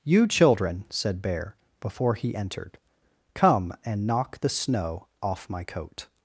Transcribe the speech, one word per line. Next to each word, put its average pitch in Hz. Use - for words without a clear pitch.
"You 202
children!" 101
said 95
Bear, 90
before 117
he 117
entered, -
"come 101
and 104
knock 117
the 139
snow 87
off 95
my 87
coat." -